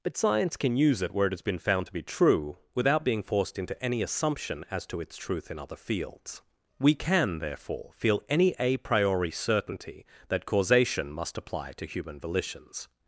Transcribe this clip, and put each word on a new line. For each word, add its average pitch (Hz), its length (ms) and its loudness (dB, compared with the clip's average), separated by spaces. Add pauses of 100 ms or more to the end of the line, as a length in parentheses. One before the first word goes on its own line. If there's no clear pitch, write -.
But - 140 -4
science 214 400 0
can 123 200 0
use 139 240 4
it 90 120 -2
where 98 140 2
it 92 60 0
has 90 80 -8
been 92 180 -2
found 92 280 0
to - 80 -16
be 82 100 -6
true, 82 540 2 (180)
without 143 300 0
being 110 180 0
forced - 340 -2
into 95 260 -6
any 120 200 -2
assumption 90 680 -4
as 92 160 -6
to 87 140 -6
its - 160 -12
truth - 340 -6
in 80 80 -6
other 69 180 -12
fields. - 640 -6 (380)
We 143 160 6
can, 151 440 0
therefore, 76 540 -6
feel 104 360 2
any 175 300 4
a 127 180 2
priori 98 540 2
certainty - 760 -4 (240)
that 92 160 -2
causation 101 680 2
must 80 260 -8
apply 71 360 -8
to - 120 -8
human 76 340 -8
volitions. - 720 -4 (180)